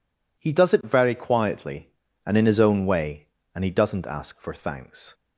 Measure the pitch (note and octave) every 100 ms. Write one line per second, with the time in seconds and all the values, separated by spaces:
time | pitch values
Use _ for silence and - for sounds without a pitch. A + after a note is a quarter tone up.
0 | _ _ _ _ D#3+ D3+ F3+ G#3 - C3
1 | B2 A#2+ - A#2+ G#2 - C#2+ C#2+ - _
2 | _ _ - G#2+ A2 G#2+ G#2+ G2+ F#2+ F2+
3 | D2+ D2 _ _ _ F#2 F#2+ F#2 G#2+ G2
4 | D#2+ D2 - - - - - C#2 B1+ -
5 | - - _